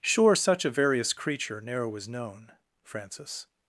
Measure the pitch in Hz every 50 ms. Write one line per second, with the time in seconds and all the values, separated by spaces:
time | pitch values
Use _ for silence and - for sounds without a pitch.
0 | - - - 226 220 220 196 - - 196 180 180 - 147 120 143 139 143 135 123
1 | 113 - - - - 156 143 135 - - 110 107 110 117 123 127 120 113 107 104
2 | 98 110 120 123 120 107 98 104 113 110 - _ _ _ _ _ _ - - 107
3 | 101 95 - - 147 - - - - _ _ _ _